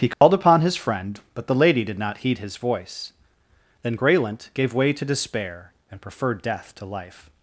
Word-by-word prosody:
He 125 - +2
called 150 +8 +6
upon 170 -4 +6
his 180 +2 +1
friend, 105 - -5 0.2
but 115 - -10
the 135 - 0
lady 150 -2 +5
did 105 -2 -8
not 105 0 -5
heed 125 -3 -2
his 100 -1 -10
voice. 120 -7 -5 0.7
Then 120 -1 -3
Graelent 120 -4 +1
gave 130 -3 -1
way 135 +3 +2
to 145 0 -8
despair, 100 -11 -5 0.2
and 95 - -17
preferred 120 -2 -5
death - - -7
to 100 - -14
life. 95 -2 -13
120 Hz, 195 wpm, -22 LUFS, 100-140 Hz, 0.7 s, called